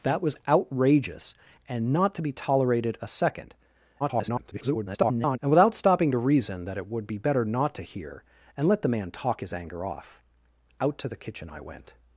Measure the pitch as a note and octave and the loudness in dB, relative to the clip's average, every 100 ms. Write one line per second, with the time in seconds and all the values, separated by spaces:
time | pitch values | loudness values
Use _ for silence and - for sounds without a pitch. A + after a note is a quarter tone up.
0 | C3+ E3 E3+ - - D#3+ - C3 C3 D3 | -2 0 -2 -4 2 2 2 2 6 4
1 | A2+ D#2+ - - - - - A#2+ A#2 D3+ | 2 -10 -14 -18 -20 -20 -8 -4 0 2
2 | G3 - D3+ C3 - C3+ B2+ A#2+ A2+ G#2+ | 2 0 -6 -6 0 2 4 2 0 -4
3 | G#2+ - E3+ - - - _ _ _ _ | -6 0 0 0 -16 -20 _ _ _ _
4 | C#3+ A#2 G#2 A#2+ - - B2+ A#2+ G2 G2+ | -2 0 0 -4 -4 -6 -2 -2 -4 0
5 | A2 A#2 C#3+ B2+ C#3+ D#3 G#3+ A3 G3 F3+ | 2 2 0 0 4 6 6 4 2 4
6 | D#3+ B2 B2+ D3 A2 F#2 F2+ G2 F#2+ A#2 | 2 2 4 2 2 -4 -6 -6 -6 -8
7 | G#2 G#2 C#3+ C3+ A2 A#2+ D3 - - G2+ | -6 -4 0 0 0 0 -2 -4 -10 -10
8 | D2+ C#2 _ _ - - D#3 G#3 C3+ A#2 | -10 -14 _ _ -16 -2 2 2 2 0
9 | F#2 - B2+ A2+ G2+ F2 E2+ E2+ F#2+ C#2+ | -4 -4 -4 -2 -4 -8 -8 -8 -6 -8
10 | - - _ _ _ _ _ _ C3+ C#3+ | -14 -20 _ _ _ _ _ _ -4 -4
11 | B2+ G#2 - - D#2+ D2+ D#2 C#2 - _ | -10 -10 -12 -12 -14 -14 -14 -16 -18 _
12 | _ | _